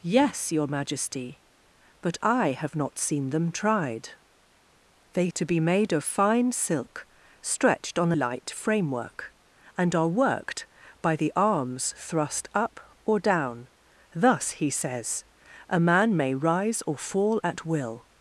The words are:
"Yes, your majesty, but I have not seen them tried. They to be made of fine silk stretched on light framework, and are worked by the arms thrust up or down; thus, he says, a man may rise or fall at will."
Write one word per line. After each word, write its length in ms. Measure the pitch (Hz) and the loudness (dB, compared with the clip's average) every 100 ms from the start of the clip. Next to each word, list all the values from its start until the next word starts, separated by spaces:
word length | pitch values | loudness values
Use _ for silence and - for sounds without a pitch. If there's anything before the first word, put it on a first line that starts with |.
"Yes, 480 | 170 233 277 - - | 2 4 4 0 -2
your 140 | 156 143 | 0 0
majesty, 760 | 143 139 143 - 139 123 147 _ _ _ _ _ _ | -2 -4 -6 -6 -6 -10 -14 _ _ _ _ _ _
but 160 | 175 - | -4 -2
I 300 | 214 247 175 | 0 2 2
have 220 | 127 156 | 0 -4
not 220 | 151 139 - | -2 -4 -4
seen 320 | - 147 135 | -2 -2 0
them 220 | 156 170 | 0 0
tried. 580 | - 208 220 143 117 - - _ _ _ _ _ _ _ _ _ | 0 0 0 -2 -6 -12 -20 _ _ _ _ _ _ _ _ _
They 160 | - 180 | -2 0
to 120 | - 165 | -2 0
be 140 | 170 | 2
made 320 | 160 190 214 | 4 2 2
of 120 | 156 | 0
fine 480 | - - 202 233 247 | 0 2 4 4 2
silk 560 | - - 156 - - - _ - - | 0 -2 -2 -4 -14 -18 _ -20 -14
stretched 560 | - - 254 151 - - | -8 2 2 2 -2 0
on 140 | 170 | 2
light 400 | 160 123 127 - | 2 0 -4 -10
framework, 840 | - - 214 160 123 95 - - _ _ _ - - | -6 -2 0 0 -4 -6 -12 -16 _ _ _ -10 0
and 180 | 180 | 2
are 140 | 170 165 | 2 2
worked 580 | 190 262 127 - - - - - - | 2 2 0 -4 -10 -12 -20 -20 -4
by 140 | 165 | -2
the 160 | 156 151 - | 0 0 2
arms 560 | 208 180 127 127 - - | 2 2 -2 -4 -6 -8
thrust 520 | - 165 151 - - | -4 -2 -2 -6 -4
up 440 | 208 226 - - - | -2 -2 -6 -20 -8
or 140 | - 214 | 0 0
down; 500 | 214 175 131 120 123 _ _ _ _ | 2 2 0 -6 -16 _ _ _ _
thus, 380 | 165 240 170 - | 2 4 4 -2
he 180 | - 147 | -2 -2
says, 540 | - 143 123 113 - - _ - - - | -2 -4 -6 -6 -8 -10 _ -20 -20 -2
a 100 | 170 | 2
man 380 | 170 175 226 175 | 4 6 4 2
may 180 | 135 | 2
rise 480 | 135 165 175 208 226 | 2 2 2 0 -2
or 120 | - 143 | -4 -6
fall 440 | - 190 208 220 | -2 0 0 0
at 200 | 175 170 | -2 -4
will." 440 | 160 160 120 113 - _ | -2 -2 -2 -8 -16 _